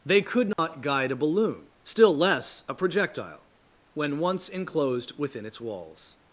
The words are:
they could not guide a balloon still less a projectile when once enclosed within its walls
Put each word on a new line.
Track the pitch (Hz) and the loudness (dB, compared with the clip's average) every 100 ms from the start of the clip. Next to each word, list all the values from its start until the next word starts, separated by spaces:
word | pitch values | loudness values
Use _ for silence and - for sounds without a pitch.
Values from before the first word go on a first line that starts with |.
they | 139 202 | 4 2
could | 196 247 214 | 4 0 0
not | 214 160 139 | 0 -2 -2
guide | 143 139 131 | -2 0 0
a | |
balloon | 127 151 185 214 90 73 _ | 0 0 2 0 -2 -12 _
still | - - 220 | -6 6 6
less | 147 185 143 - - - | 8 4 2 -2 -6 -8
a | |
projectile | 131 180 175 180 127 92 73 - _ _ _ _ | -2 0 0 -2 -4 -10 -14 -20 _ _ _ _
when | 151 147 143 | -4 -4 0
once | 175 190 - | 0 0 -4
enclosed | 190 160 156 139 123 120 - | -6 -4 0 0 0 -6 -6
within | 143 117 | -6 -6
its | 107 - | -10 -10
walls | 117 98 80 80 - - _ | -8 -8 -12 -16 -18 -20 _